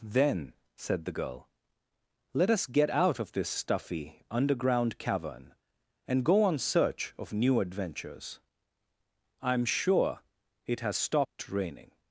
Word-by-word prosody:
"Then," 105 - +1 0.2
said 80 - -3
the - - -3
girl, 65 +1 -6 0.8
"let 180 +4 +3
us 220 -8 +3
get 150 +4 +3
out 170 -8 +3
of 115 - -5
this - - -1
stuffy, 75 -3 -4
underground 125 -2 +1
cavern - - -5 0.5
and 130 -1 +1
go 195 - +6
on 180 -8 +2
search - - +1
of - - -10
new 120 +3 +3
adventures. 90 -3 -7 1.0
I'm 125 -1 +1
sure 185 +10 +2 0.5
it 120 0 -2
has 105 -6 -1
stopped - - 0
raining." 95 -6 -5
120 Hz, 130 wpm, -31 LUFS, 95-140 Hz, 1.0 s, go